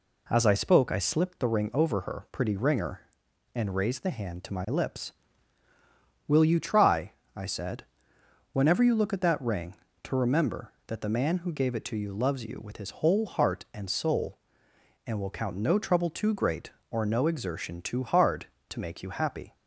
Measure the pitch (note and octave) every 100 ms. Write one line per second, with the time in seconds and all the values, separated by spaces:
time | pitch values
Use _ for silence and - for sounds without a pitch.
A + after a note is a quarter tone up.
0 | _ _ - A#2 A2 G2+ - F3 B2+ G2
1 | - D#3 F#3 _ A#2+ A2 G#2+ C3 D#3+ G#2
2 | - G2 - - A2+ G2 C3 C3+ D#2+ -
3 | _ _ _ _ _ A#2+ G#2 F#2+ G#2 C3
4 | F#3 A2+ F#2+ F2 - F#2+ G2 C#3+ C3+ -
5 | - _ _ _ _ _ _ _ _ _
6 | _ _ - D3+ D#3+ E3 - G#3+ E3 E2
7 | E2+ _ _ - G2 - F2+ A#2 - _
8 | _ _ _ _ _ C3+ C#3+ F#3 B3 A3+
9 | G#3 F#3 F3 D#3 B2 F#2+ E2+ - _ _
10 | - C3 A#2+ D3 C#3+ A2+ - _ - A2+
11 | G#2+ A2+ C#3+ F3+ E3+ D3+ C3 A#2+ - A2
12 | G#2 G2 C3 C#3 A#2 - G2+ - G2 -
13 | D#3 G#3 A3 - A#2+ F2+ - G#2+ G2+ -
14 | D#3+ A#2 E2 - _ _ _ _ _ _
15 | - A2 G2 - G#2 F2+ A2+ G3+ - F3
16 | E3+ - G#3+ G#3 F#2+ D#2+ - _ _ A#2
17 | G#2+ A2+ D3+ D#3 F#2+ E2 - E2+ - B2
18 | B2 F3+ B2 D#2+ - _ _ - E2+ -
19 | F#2+ - D#3 - - _